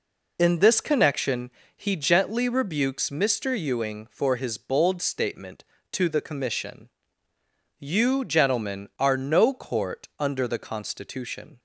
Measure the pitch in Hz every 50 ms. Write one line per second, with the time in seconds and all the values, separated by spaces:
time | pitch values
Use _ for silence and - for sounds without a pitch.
0 | _ _ _ _ _ _ _ - 175 175 175 160 175 214 226 - - - 302 254
1 | 180 143 139 - - 143 127 123 123 127 _ _ _ _ _ _ - 202 196 160
2 | 139 - 170 180 - - 220 240 247 247 233 262 247 190 160 147 139 135 131 -
3 | - - 139 147 190 226 - - - 262 254 220 160 143 123 117 113 107 107 107
4 | 110 - _ - 147 135 127 117 127 120 110 104 _ - 131 143 165 185 190 175
5 | - - - - 117 101 - 82 95 92 90 - - _ _ _ _ _ - -
6 | 185 165 143 151 - - 151 139 135 117 - - - 98 - - 110 _ _ _
7 | _ _ _ _ _ _ _ _ _ _ _ _ _ _ _ _ 143 139 160 208
8 | 233 254 262 269 247 170 151 160 143 131 131 117 107 101 98 98 101 - _ -
9 | 135 139 135 131 131 139 151 175 214 269 262 _ - - - 110 98 92 - _
10 | - _ _ _ 147 143 139 131 127 113 117 110 - - - 107 104 - - -
11 | 98 - - 131 123 - - - 101 98 - 120